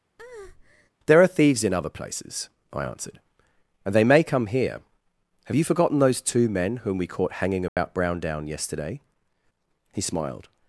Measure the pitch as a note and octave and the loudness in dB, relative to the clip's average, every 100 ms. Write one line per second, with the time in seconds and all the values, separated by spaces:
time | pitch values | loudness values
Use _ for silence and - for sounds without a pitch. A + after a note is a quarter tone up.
0 | _ _ A#4+ A#4 F#4+ - - _ _ _ | _ _ -20 -18 -18 -20 -20 _ _ _
1 | - D#3 F#3 - D3 A#2+ G#2 F2+ D2+ - | 4 6 6 4 2 2 -2 -2 -6 -10
2 | - - - - - _ _ - C2 - | -12 -12 -12 -12 -14 _ _ -8 -8 -8
3 | - - _ _ _ _ _ _ F#2+ G#2+ | -16 -16 _ _ _ _ _ _ 0 2
4 | A2+ D3 D#3+ C3+ G#2 B2+ G#2 - _ _ | 6 6 4 -2 -2 -2 -2 -6 _ _
5 | _ _ _ _ - B2+ E3 E3 E3+ C#3+ | _ _ _ _ -2 -2 0 2 2 4
6 | C3+ B2 - B2 A#2 F#2+ F2+ B2 G#2+ F#2+ | 4 2 0 2 2 2 -2 -2 -4 -2
7 | F2 - F#2 - F#2 F#2+ F2+ - - - | -4 -2 -2 0 -2 0 -2 -4 -4 -2
8 | F2+ F2 D#2+ D2+ D2+ D2 - D#2 D2 C3+ | -2 -2 -4 -6 -8 -8 -8 -6 -8 -10
9 | _ _ _ _ _ _ _ _ _ - | _ _ _ _ _ _ _ _ _ -8
10 | - F2 D2 G#1+ - _ | -4 -4 -6 -10 -18 _